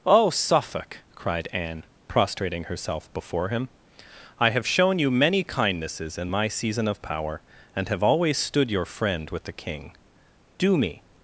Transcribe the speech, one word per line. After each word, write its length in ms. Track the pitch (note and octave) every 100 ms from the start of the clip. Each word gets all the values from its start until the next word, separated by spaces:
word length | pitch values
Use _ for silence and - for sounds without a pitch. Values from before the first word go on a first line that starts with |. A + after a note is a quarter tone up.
"Oh, 260 | - G#3 G#3
Suffolk!" 680 | - - D#3 - - - - _
cried 340 | - - E2+ D#2+
Anne, 320 | F#2 E2+ D#2+ - _ -
prostrating 560 | B2 G2+ - F#2 E2+
herself 500 | D#2+ F2 - D#2+ -
before 360 | D#2+ - F2 F#2
him, 200 | A#2 B2+ _ _ - - - - -
"I 100 | A#2
have 160 | A#2
shown 320 | A2 - F#3 F#3+
you 140 | C#3+
many 320 | B2 D3+ G3
kindnesses 760 | F3 - G#2+ F2 D#2+ - D#2+ E2+
in 140 | F2
my 180 | G2 G#2+
season 400 | - A2+ G#2+ G#2+
of 140 | G2+
power, 400 | - D#2+ D#2 D#2 _ - - -
and 140 | F#2+
have 120 | G2+
always 360 | G#2+ D3+ E3+ -
stood 340 | - D3 C3
your 140 | G2 F2
friend 440 | - G#2+ E2+ D2+
with 140 | E2+
the 80 | -
king. 460 | - - D2+ C#2+ - _ _ _ _ _ -
Do 200 | F#3+ F3
me 260 | F#2 - _ _